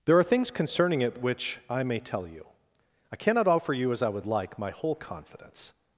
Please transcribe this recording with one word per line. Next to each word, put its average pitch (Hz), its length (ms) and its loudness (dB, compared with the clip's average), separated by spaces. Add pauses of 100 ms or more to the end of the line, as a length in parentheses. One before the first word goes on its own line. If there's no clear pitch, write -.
There 160 120 8
are 180 60 6
things 247 260 2
concerning 170 520 2
it 120 200 0
which - 380 -2 (100)
I 127 140 -2
may 123 160 -2
tell 107 260 -6
you. 82 220 -16 (640)
I - 60 -10
cannot 220 300 2
offer 170 260 2
you 127 180 0
as 120 100 -2
I 120 80 2
would 101 180 -4
like 104 300 -2
my 101 140 -6
whole 156 240 -4
confidence. - 800 -16 (240)